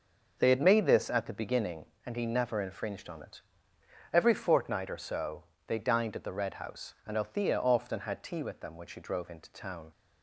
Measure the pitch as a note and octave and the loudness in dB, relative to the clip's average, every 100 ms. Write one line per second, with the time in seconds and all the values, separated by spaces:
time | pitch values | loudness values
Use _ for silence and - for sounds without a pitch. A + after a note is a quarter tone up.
0 | _ _ _ _ B2+ B2+ E3 G#3+ D#3 A2+ | _ _ _ _ 4 6 6 6 6 4
1 | - A#2+ - G#2+ G#2 B2 G2+ D#2+ - _ | 4 -2 -2 -6 0 0 0 -4 -12 _
2 | - A#2+ A#2 A#2+ B2 G#2+ F#2+ F#2 G#2+ F#2+ | -8 -4 -2 -2 0 -2 -4 -4 -6 -6
3 | - D#2+ - - _ _ _ _ _ - | -10 -12 -14 -18 _ _ _ _ _ -20
4 | - E3+ G#3+ G#3 - D3+ - G2+ F#2+ E2+ | 2 4 4 2 4 2 2 -4 -4 -8
5 | - F2+ D#2 D#2 - _ _ A2+ A2+ A#2 | -4 -2 -2 -6 -14 _ _ -2 2 0
6 | A#2 G2+ G2+ F#2+ G2 - F#2+ - - _ | 0 -6 -6 -4 -4 -6 -10 -10 -14 _
7 | - G#2+ G#2 - G3 A2 B2+ B2 - G#2 | -4 -4 -2 -2 0 2 4 2 2 -6
8 | G#2+ G2+ - E3+ A#2+ F#2 E2 E2 F2 - | -4 -6 -6 -6 -6 -8 -12 -10 -12 -12
9 | - F#2 F2 E2 - - G2 F2+ D#2+ _ | -4 -4 -4 -12 -14 -12 -10 -8 -12 _
10 | _ _ | _ _